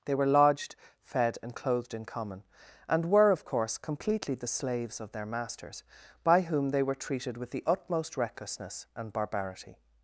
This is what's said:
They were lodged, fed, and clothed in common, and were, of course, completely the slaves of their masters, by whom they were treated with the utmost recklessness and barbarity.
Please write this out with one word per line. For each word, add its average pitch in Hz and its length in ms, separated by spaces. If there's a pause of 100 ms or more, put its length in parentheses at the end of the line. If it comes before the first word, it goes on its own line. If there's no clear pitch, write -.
They 139 100
were 139 100
lodged, 143 500 (260)
fed, 117 420
and 120 120
clothed 123 380
in 110 120
common, 107 380 (440)
and 165 240
were, 208 200
of 175 140
course, 113 340
completely 160 560
the 123 140
slaves 120 520
of 107 120
their 107 140
masters, - 580 (400)
by 175 180
whom 147 280
they 139 120
were 135 120
treated 123 440
with 120 140
the 135 140
utmost 165 500
recklessness - 720 (100)
and 110 160
barbarity. 101 680 (260)